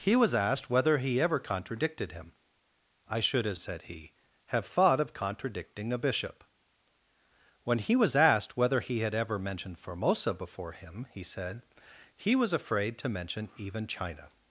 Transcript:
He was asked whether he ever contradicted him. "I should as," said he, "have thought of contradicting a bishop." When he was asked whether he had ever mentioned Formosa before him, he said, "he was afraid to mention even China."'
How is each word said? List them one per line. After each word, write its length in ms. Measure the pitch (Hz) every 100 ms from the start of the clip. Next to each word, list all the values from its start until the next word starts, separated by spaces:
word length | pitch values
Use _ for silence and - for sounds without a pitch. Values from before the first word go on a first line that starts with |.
He 140 | -
was 180 | 247 220
asked 340 | 117 101 131 -
whether 300 | 123 139 147
he 240 | 135 123
ever 160 | 165 151
contradicted 720 | - 95 - 113 160 - 95
him. 220 | 82 80 _ _ _ _ _ _ _ -
"I 120 | 113
should 260 | 113 131
as," 140 | 110 90
said 240 | - 85
he, 320 | - 85 76 _ _ _ _
"have 180 | 120
thought 340 | - - 185 135
of 140 | 143
contradicting 800 | - 98 107 131 98 - - 110
a 60 | 123
bishop." 440 | 131 120 - - - _ _ _ _ _ _ _ _ _ _ _
When 140 | - 117
he 160 | 107
was 220 | 254 190 135
asked 400 | 156 110 - -
whether 240 | 123 127
he 200 | - 117
had 140 | 110
ever 240 | 107 113 101
mentioned 400 | 98 95 95 87
Formosa 540 | - 87 120 - -
before 400 | 87 90 - 85
him, 340 | 82 85 92 127
he 120 | 101
said, 380 | 90 - 90 104 _ - - - - _
"he 180 | 202
was 200 | 262 220
afraid 440 | 170 - 104 104 117
to 100 | 131
mention 400 | 95 85 - 107 -
even 280 | 101 107 110
China."' 440 | - 90 80 - _ _